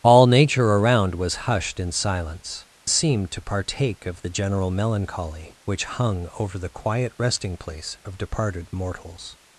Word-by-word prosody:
All 120 +2 +11
nature 130 0 +6
around 105 -2 +4
was 90 0 -3
hushed - - -1
in 90 -2 -4
silence, 90 -3 -3 0.2
seemed 130 - +3
to - - -7
partake 100 +4 -3
of 90 -1 -8
the - - -7
general 95 0 -1
melancholy 90 -5 -4
which 100 -3 -4
hung 100 -8 -1
over 105 -3 -5
the 90 -1 -7
quiet 115 +4 -3
resting 110 -6 -1
place 85 -4 -10
of 95 -3 -13
departed 100 -5 -5
mortals. 90 -3 -9
100 Hz, 150 wpm, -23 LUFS, 90-110 Hz, 0.2 s, All